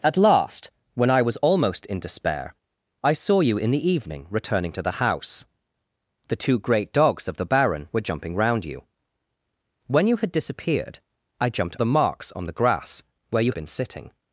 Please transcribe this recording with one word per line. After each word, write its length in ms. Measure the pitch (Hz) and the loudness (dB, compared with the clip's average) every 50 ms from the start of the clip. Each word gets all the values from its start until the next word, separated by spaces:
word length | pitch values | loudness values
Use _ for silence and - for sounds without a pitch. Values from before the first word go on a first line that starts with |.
| - | 2
At 140 | 156 147 | 2 4
last, 540 | 180 196 214 175 104 78 - - - - - _ _ _ _ _ | 6 6 6 6 6 4 0 -6 -10 -10 -10 _ _ _ _ _
when 160 | 120 120 123 | 2 2 4
I 100 | 131 131 | 4 4
was 160 | 120 117 110 | 4 2 0
almost 480 | - - 156 190 190 131 98 90 - - | 2 2 2 4 4 2 0 0 -4 -8
in 140 | - 101 90 | -6 -6 -6
despair, 560 | - 87 - - - 82 76 73 69 - - _ _ _ _ _ _ _ _ _ - | -6 -8 -10 -4 -4 -2 -2 -2 -8 -12 -14 _ _ _ _ _ _ _ _ _ 0
I 100 | 139 156 | 0 0
saw 260 | - - - 202 196 | 0 0 2 2 4
you 160 | 170 123 107 | 4 2 2
in 120 | 101 - 113 | 2 0 0
the 200 | 131 147 - 180 | 0 0 0 0
evening 360 | 180 151 - 80 76 71 73 85 | 0 0 -4 -6 -10 -10 -10 -6
returning 400 | 98 110 - - - 95 87 85 78 | -6 -6 -2 0 -2 0 0 -2 -6
to 80 | 95 | -4
the 160 | 82 90 90 | -4 -4 -2
house; 480 | - 127 117 87 71 - - - - - _ _ _ _ _ _ _ _ _ _ _ _ _ _ _ _ | 0 0 0 0 -2 -4 -6 -6 -6 -8 _ _ _ _ _ _ _ _ _ _ _ _ _ _ _ _
the 80 | - 113 | -8 -6
two 220 | - - - 131 | -2 0 0 0
great 340 | 107 - - 117 107 101 - | 0 2 0 0 0 0 0
dogs 360 | - 143 156 143 95 - - | 2 4 4 4 2 0 -6
of 100 | - 87 | -8 -6
the 80 | - 92 | -6 -2
baron 420 | 87 131 135 139 107 82 76 73 - - | 0 2 2 2 2 0 -4 -6 -4 -4
were 140 | 113 101 | -4 -2
jumping 280 | - 85 76 - 82 85 | -2 -6 -6 -6 -6 -2
round 300 | 95 110 117 117 113 85 | 0 0 2 0 0 -2
you. 160 | 78 65 65 _ _ _ _ _ _ _ _ _ _ _ _ _ _ _ _ _ _ _ _ _ | -6 -10 -12 _ _ _ _ _ _ _ _ _ _ _ _ _ _ _ _ _ _ _ _ _
When 220 | - 127 151 185 | 0 2 2 4
you 80 | 226 240 | 4 2
had 160 | 214 - 180 | 2 0 -2
disappeared, 680 | - 160 - - - - - 175 156 101 - - - - _ _ _ _ _ _ _ _ | -2 -2 -2 -2 -10 -6 -2 -2 -2 -2 -2 -6 -12 -18 _ _ _ _ _ _ _ _
I 160 | 123 123 - | -2 -2 0
jumped 220 | - 90 87 - | -2 -4 -2 -2
the 140 | - 117 113 | -2 0 2
marks 400 | 139 156 139 90 - _ - - | 4 2 2 2 0 _ -12 -10
on 140 | - 90 90 | -8 -8 -8
the 320 | 82 82 - 117 123 104 | -8 -2 2 2 2 2
grass 260 | 73 - - - - _ _ _ _ _ _ | 0 -4 -10 -10 -10 _ _ _ _ _ _
where 140 | - 113 117 | 0 2 2
you 80 | 123 - | 2 0
been 140 | 82 76 | -2 -8
sitting. 440 | 73 - - 127 - - 78 - - _ _ _ _ | -8 -6 -6 -6 -6 -8 -16 -16 -18 _ _ _ _